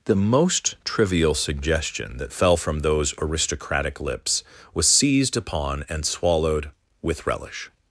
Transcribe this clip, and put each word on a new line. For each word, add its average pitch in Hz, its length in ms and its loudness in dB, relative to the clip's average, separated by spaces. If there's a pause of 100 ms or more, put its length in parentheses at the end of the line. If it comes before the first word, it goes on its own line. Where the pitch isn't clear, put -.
The 110 100 4
most 123 680 2
trivial 85 520 2
suggestion 71 800 -4
that - 160 -10
fell 90 240 4
from 78 220 -4
those 76 420 0
aristocratic 76 800 -4
lips - 420 -4 (300)
was 85 160 2
seized 135 480 4
upon 71 500 -4
and 78 200 -4
swallowed 80 640 0 (320)
with 78 240 -2
relish. - 440 -6 (200)